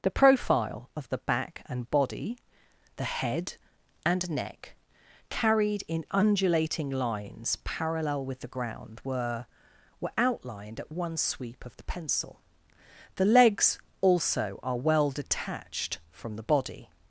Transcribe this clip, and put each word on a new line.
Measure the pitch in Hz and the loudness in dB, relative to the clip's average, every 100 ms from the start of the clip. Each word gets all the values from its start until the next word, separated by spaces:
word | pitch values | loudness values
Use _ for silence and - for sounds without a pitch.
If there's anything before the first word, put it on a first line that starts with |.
The | 285 | 0
profile | - 269 269 - 135 107 110 120 - | 6 6 6 4 2 2 -6 -10 -12
of | - | -6
the | 127 | -4
back | - 123 - - - | 0 -2 -2 -12 -6
and | 123 120 | -6 0
body, | 147 139 113 156 240 _ _ _ _ _ - | 2 2 -2 -6 -8 _ _ _ _ _ -8
the | |
head | 131 - 139 139 180 - _ _ _ _ | -6 -2 -2 -2 -4 -12 _ _ _ _
and | 170 180 175 | -2 -2 -2
neck, | 147 104 - - - _ _ _ - _ | -4 -6 -12 -20 -20 _ _ _ -20 _
carried | - 220 220 208 208 - | -2 2 2 2 -2 -2
in | 165 - | -4 0
undulating | 202 214 196 190 170 160 - 143 | 2 4 4 4 2 0 -2 -2
lines | 131 123 104 104 113 117 - | 0 0 -2 -6 -10 -6 -6
parallel | - - 160 165 156 143 | -6 -4 -2 0 0 -2
with | 131 131 | -4 -6
the | 131 | -6
ground, | 127 120 120 120 110 | -4 -4 -6 -12 -8
were | 131 127 120 117 - _ _ _ _ _ | -4 -2 -2 -4 -8 _ _ _ _ _
were | - - | -6 0
outlined | 254 226 127 101 104 113 | 0 -2 -8 -10 -8 -10
at | 117 | -8
one | 160 170 | -4 -4
sweep | 165 - - 120 123 | -2 -4 -4 -8 -8
of | 117 - | -14 -8
the | |
pencil. | - 185 160 - - - _ _ _ _ - - - - | -6 -6 -4 -4 -6 -14 _ _ _ _ -20 -20 -16 2
The | |
legs | 196 240 240 202 - - _ _ | 6 8 6 6 0 0 _ _
also | 190 180 - - 104 - | 4 4 2 -2 -2 -4
are | 127 123 | -4 0
well | 147 156 147 | 4 4 4
detached | 135 139 - - 156 - - - - - | 0 -4 -4 -4 -8 -8 -8 -6 -8 -12
from | - 113 | -12 -8
the | 107 113 | -8 2
body. | 147 - - 120 _ _ | 2 2 -12 -16 _ _